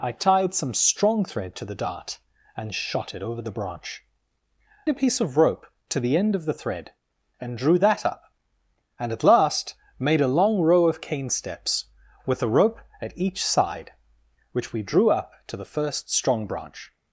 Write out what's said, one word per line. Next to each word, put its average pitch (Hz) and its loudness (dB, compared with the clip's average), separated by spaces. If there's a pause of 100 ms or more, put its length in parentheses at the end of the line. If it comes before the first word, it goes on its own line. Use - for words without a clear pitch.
I 127 -4
tied 190 0
some 131 -2
strong 214 2
thread 92 -6
to - -8
the 98 -8
dart, 87 -6 (400)
and 107 -8
shot - -4
it 92 -8
over 117 -6
the 110 -8
branch; 92 -8 (880)
a 269 -2
piece 254 0
of 147 0
rope 135 4 (220)
to 143 -2
the 123 2
end 208 2
of 165 -4
the 151 -2
thread, - -8 (460)
and 120 -6
drew 143 4
that 202 2
up, - -16 (760)
and 120 -4
at 113 -4
last 175 2 (240)
made 147 2
a 139 2
long 185 2
row 170 6
of - 0
cane 135 -6
steps, - -6 (400)
with 127 0
a 120 0
rope 175 4 (220)
at 110 -8
each 185 -2
side, 82 0 (600)
which - -4
we 113 -2
drew 180 2
up 110 -2 (120)
to 104 -8
the 98 -12
first 147 -4
strong 110 0
branch. 78 -10 (200)